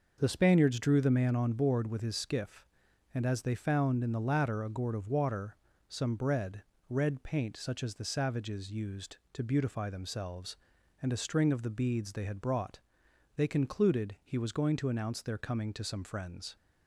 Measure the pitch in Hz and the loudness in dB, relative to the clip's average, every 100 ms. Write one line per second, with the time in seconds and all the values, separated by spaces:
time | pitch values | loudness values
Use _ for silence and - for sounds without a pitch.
0 | _ _ 131 - 185 175 143 120 143 143 | _ _ -2 4 6 8 8 4 4 6
1 | 135 127 127 120 120 113 139 120 110 113 | 6 4 4 2 2 2 2 2 0 -2
2 | 113 - - 135 101 - _ _ _ _ | -4 -4 -4 -4 -4 -14 _ _ _ _
3 | _ 131 123 127 127 120 - 147 139 123 | _ -2 0 0 -2 -2 0 2 4 2
4 | 120 113 113 151 135 107 110 110 120 110 | 2 0 0 0 0 -2 -4 -2 -2 -2
5 | 101 143 143 104 101 - _ _ _ - | -2 0 0 -2 -6 -12 _ _ _ -4
6 | 123 110 127 139 95 101 _ _ _ 123 | -2 0 0 0 -2 -8 _ _ _ 0
7 | 147 135 - 156 113 - - 123 123 - | 0 -2 -4 -2 -2 -4 -6 -4 -6 -6
8 | 110 - 135 120 107 101 95 107 104 98 | -6 -2 -2 -2 -6 -8 -6 -6 -4 -6
9 | - - _ - 117 139 135 - 104 95 | -12 -18 _ -8 0 0 0 -4 -6 -6
10 | 92 110 92 90 92 - _ _ _ _ | -8 -6 -6 -8 -12 -14 _ _ _ _
11 | 131 123 - 160 156 131 117 110 123 117 | -2 -2 0 2 4 2 -2 -2 0 0
12 | 101 104 101 101 127 127 98 - _ _ | -2 -6 -6 -4 -2 -2 -2 -12 _ _
13 | _ _ _ - 147 151 135 - 202 127 | _ _ _ -2 0 2 0 4 4 4
14 | 104 101 _ 127 113 - 151 151 135 117 | -2 -8 _ -4 -2 0 0 2 0 -2
15 | 110 120 - 110 - 117 107 104 107 101 | -2 -4 -6 -6 -4 -2 -2 -6 -6 -6
16 | 92 104 90 87 - - _ _ | -6 -8 -8 -10 -14 -16 _ _